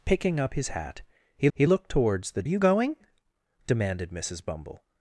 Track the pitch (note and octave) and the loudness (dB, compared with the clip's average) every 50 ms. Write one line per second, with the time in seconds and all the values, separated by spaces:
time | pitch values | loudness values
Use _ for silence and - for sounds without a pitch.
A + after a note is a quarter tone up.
0 | _ - F#3+ F3+ - F#3+ E3+ D3 C3+ C3 - D3 C3 - - E2+ D#2 C2+ - - | _ 0 0 0 0 -2 0 0 -2 -2 -4 -4 -6 -4 -6 -8 -8 -10 -14 -16
1 | - _ _ _ _ _ _ _ - C#3+ - - - - F#3 F#3+ _ _ - D3 | -20 _ _ _ _ _ _ _ 2 2 4 4 4 4 4 2 _ _ 0 2
2 | B2 A2 G2 F#2 - - _ G#2 F2+ C#3+ F#3 G3+ G3 F#3 F#3+ G#3+ A#3+ C#4+ D#4 _ | 2 4 2 0 -4 -6 _ -6 -4 -2 0 2 4 4 4 4 2 0 -2 _
3 | _ _ _ _ _ _ _ _ _ _ _ _ _ - B2+ A2+ G#2 F#2+ F#2 F2+ | _ _ _ _ _ _ _ _ _ _ _ _ _ -2 0 0 2 -2 -2 -4
4 | F2+ E2 F2+ E2+ - - F2+ E2+ - - E2 D#2 D2 - - - _ _ _ _ | -6 -8 -8 -10 -8 -8 -10 -10 -8 -10 -10 -8 -10 -14 -16 -18 _ _ _ _